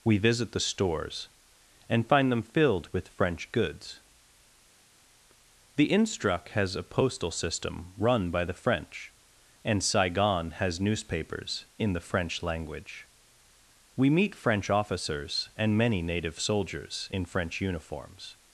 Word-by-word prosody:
We 110 -2 +5
visit 115 +1 +3
the - - -2
stores - - -1 0.6
and 115 0 +1
find 140 -3 +6
them 120 -2 +2
filled 110 - +2
with - - -4
French 90 -5 -2
goods. - - -2 1.8
The 150 0 +5
instruc 205 - +2
has 100 -3 -1
a 90 - -5
postal 130 -4 0
system 90 +3 -4
run 110 -5 +3
by 90 +1 0
the - - -5
French, - - -3 0.5
and - - +1
Saigon 90 -2 +3
has 90 0 -2
newspapers 105 -5 -3
in 105 -4 +1
the 85 - -3
French 85 -1 -2
language. 80 -6 -7 0.9
We 135 +3 +5
meet 195 +5 +4
French 105 -5 +1
officers 95 -8 -1
and 110 -1 +2
many 110 -6 +3
native 85 -2 -3
soldiers 105 -2 -2
in 95 -2 -3
French 85 0 -3
uniforms. 90 -5 -7
100 Hz, 130 wpm, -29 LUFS, 85-115 Hz, 1.8 s, find